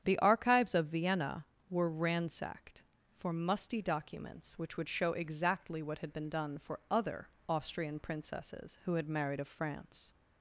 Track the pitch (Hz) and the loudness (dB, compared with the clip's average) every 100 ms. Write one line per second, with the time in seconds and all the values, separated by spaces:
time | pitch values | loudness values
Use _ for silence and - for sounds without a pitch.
0 | - 190 196 226 247 247 240 175 151 165 | 4 6 8 8 8 6 6 2 2 0
1 | 175 190 139 156 - _ _ 175 170 160 | 2 2 0 -4 -8 _ _ 2 2 2
2 | 165 170 170 - - - - - - _ | 2 2 0 -2 -6 -8 -14 -18 -18 _
3 | _ _ 180 165 170 202 - 226 185 156 | _ _ -2 0 0 0 0 -2 0 -2
4 | - - - - - - 165 - 156 - | -2 -10 -10 -10 -12 -8 -6 -4 -4 0
5 | 170 - 160 151 175 185 - 160 151 151 | 0 0 -4 0 0 0 -4 -6 -4 -6
6 | 151 156 151 160 151 143 - 156 _ 214 | -6 -6 -4 -2 -4 -6 -6 -8 _ 2
7 | 190 - - - - 160 - - 151 151 | 2 -6 -10 -14 -2 -2 -2 -4 -4 -6
8 | - 156 - - - - - - - 170 | -4 -6 -4 -8 -8 -10 -12 -8 0 0
9 | 151 151 143 139 143 - 156 156 - - | 0 0 0 -2 -6 -4 -4 -4 -10 -12
10 | - - _ _ | -12 -14 _ _